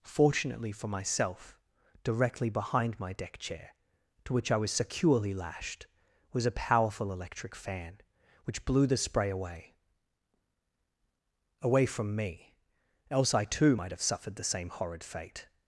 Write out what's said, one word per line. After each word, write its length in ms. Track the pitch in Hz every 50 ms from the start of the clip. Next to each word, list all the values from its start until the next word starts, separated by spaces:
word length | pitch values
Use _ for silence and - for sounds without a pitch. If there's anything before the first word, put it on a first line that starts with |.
Fortunately 680 | _ - - - 147 147 143 - - 135 117 113 117 110
for 160 | 101 - -
myself, 720 | 107 101 95 95 - - - 117 92 90 - - - - _ _ _ _ _ _ _ _ - _
directly 460 | 127 113 117 127 117 - - 127 113
behind 500 | 104 110 101 - - 127 117 117 107 -
my 140 | 101 92 95
deck 240 | - 90 - -
chair, 380 | - - - 92 78 71 - - _ _ _ _ _ _ _ _ _ _
to 80 | - 127
which 180 | 123 - -
I 60 | 120
was 140 | 107 107 107
securely 640 | - - 113 - - - - 165 139 117 104 101 98
lashed, 540 | 95 87 80 80 - - - - _ - _ _ _ _ _ _ _ _ _ -
was 120 | 127 117
a 60 | 120
powerful 600 | - - - - 123 117 113 107 104 - 110 98
electric 440 | 95 90 90 - - - - 113 -
fan 440 | - - - 95 92 85 82 98 - - _ _ _ _ _ _ _ _
which 200 | - 107 - -
blew 220 | - 127 135 139
the 100 | 127 131
spray 320 | - - - - - 101 101
away 380 | 95 95 95 87 85 82 - - _ _ _ _ _ _ _ _ _ _ _ _ _ _ _ _ _ _ _ _ _ _ _ _ _ _ _ _ _ _ _ _ _ _ _ _ _ _ -
away 220 | 123 123 135 131
from 300 | 117 - - 107 104 104
me, 420 | 107 107 95 80 - - _ _ _ _ _ _ _ _ _ _ _ _ _
else 240 | 143 131 131 - -
I 100 | 110 104
too 300 | - - - 156 151 127
might 180 | 107 87 92
have 100 | 92 -
suffered 360 | - - 104 - - 104 98
the 80 | - -
same 240 | - - 95 87 87
horrid 340 | - - 92 87 85 82 -
fate. 460 | - - 82 82 80 _ - - _ _ _ _